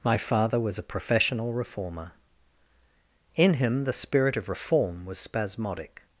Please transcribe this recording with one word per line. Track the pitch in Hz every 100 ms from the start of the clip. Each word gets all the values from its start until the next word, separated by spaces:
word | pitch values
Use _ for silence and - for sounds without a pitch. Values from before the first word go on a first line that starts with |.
My | 120 113
father | - 113 110 120
was | 113 95
a |
professional | - 95 - 117 - 117 117
reformer. | 120 120 - 90 82 82 - _ _ _ _ _ _ _ _ _ _ _
In | - 185
him | 147 123 127
the | 135
spirit | - - 139 135
of | 123 95
reform | 92 - 160 98 87
was | 90 95
spasmodic. | - 113 104 - 107 98 - - _ _